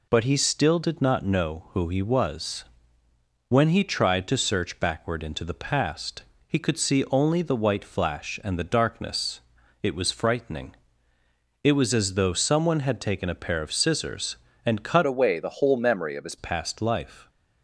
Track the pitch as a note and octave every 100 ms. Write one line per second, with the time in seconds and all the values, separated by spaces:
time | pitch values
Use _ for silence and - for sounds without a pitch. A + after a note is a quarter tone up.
0 | _ A#2 A#2+ C#3 - - D3 E3+ E3 D#3
1 | C3+ A#2 F#2 F#2+ D#2+ D#2+ - G2 E2+ F#2
2 | G2+ B2+ F2+ D2+ - - - _ _ _
3 | _ _ _ _ _ B2+ D#3 F#3 F#3+ -
4 | G2 F#2 F#2+ C3 - F#2+ F2 - F2 D#2+
5 | - D#2+ D#2+ D#2 E2+ E2+ - C#3+ F#2 -
6 | - - - _ _ D#3+ E3 D3+ - C#3
7 | - C3+ D3+ E3+ E3 B2+ G#2+ G2+ - -
8 | E2 D2 - - G#2 F2 E2+ A#2 A2+ -
9 | - - - - _ _ _ _ G#2+ D#2
10 | F#2 - A2+ A#2+ - D2+ C2 - _ _
11 | _ _ _ _ _ _ C#3+ C#3+ A#2 A#2
12 | F#2+ F#2+ F#2+ F2 - D3+ E3 D#3+ C3+ G#2+
13 | - F#2+ F2+ E2 - E2 D2+ - D#3+ D#3
14 | C#2 G1+ - - _ _ - G#2+ - E3+
15 | D3+ B2+ A#2+ E2 E2+ - C#3 B2+ A#2+ G2+
16 | D#2+ C#2+ E2 - - E2+ D#2+ - A2 G#2+
17 | C#2+ - - _ _ _